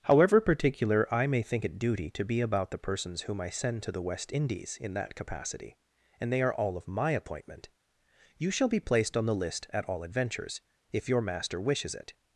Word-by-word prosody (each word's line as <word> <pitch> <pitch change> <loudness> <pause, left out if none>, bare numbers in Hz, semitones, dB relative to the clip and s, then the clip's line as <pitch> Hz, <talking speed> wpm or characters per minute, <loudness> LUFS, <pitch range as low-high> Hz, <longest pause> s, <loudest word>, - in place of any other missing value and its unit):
However 180 +10 +9
particular 135 - +3
I 120 +3 +4
may 130 -4 +3
think 115 0 -2
it 105 - -4
duty 115 -6 -1
to 100 - -3
be 115 +4 0
about 100 -6 0
the - - -5
persons 90 -3 -4
whom 100 -3 -5
I 90 - -5
send 115 0 -3
to - - -4
the 90 - -5
West 90 0 -5
Indies 140 -5 -2
in - - -7
that - - -5
capacity, - - -8 0.4
and 120 +1 -2
they 130 0 +3
are 130 -1 +4
all 100 -3 -1
of - - -10
my - - 0
appointment, - - -6 0.7
you 175 +5 -1
shall 260 +6 +3
be 225 -2 +2
placed 115 - +2
on 115 - +2
the 110 -1 +2
list 95 - -3
at - - -1
all 90 -3 -4
adventures, 120 +8 -3 0.3
if - - -3
your 125 -2 +4
master 90 -4 -3
wishes 140 +8 0
it. - - -13
115 Hz, 215 wpm, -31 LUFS, 95-130 Hz, 0.7 s, However